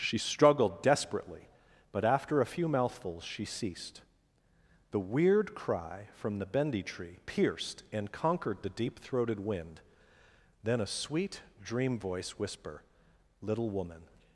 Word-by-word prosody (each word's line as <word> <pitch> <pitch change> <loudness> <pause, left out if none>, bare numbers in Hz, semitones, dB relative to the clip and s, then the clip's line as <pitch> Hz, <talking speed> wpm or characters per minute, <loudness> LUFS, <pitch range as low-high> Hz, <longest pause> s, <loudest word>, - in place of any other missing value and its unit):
She - - +2
struggled 145 -2 +6
desperately, - - +2 0.4
but - - -2
after 140 +2 +4
a - - +4
few 175 -1 -2
mouthfuls 125 - -1
she - - -6
ceased. - - -6 0.9
The 105 - 0
weird 170 - +4
cry 95 +3 -5
from 105 -3 -4
the 95 - -3
"Bendy 135 -1 +1
Tree" 90 -1 -10
pierced - - 0
and 105 -1 -4
conquered 160 - -1
the 100 - -3
deep 115 +3 -4
throated 115 -2 -1
wind. 85 -6 -5 0.8
Then 115 +2 +2
a 100 - -2
sweet 165 - -2 0.2
dream 120 +4 -1
voice 95 -2 -4
whisper - - -8 0.6
"Little 110 +3 -1
woman!" 90 -5 -6
110 Hz, 135 wpm, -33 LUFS, 95-135 Hz, 0.9 s, struggled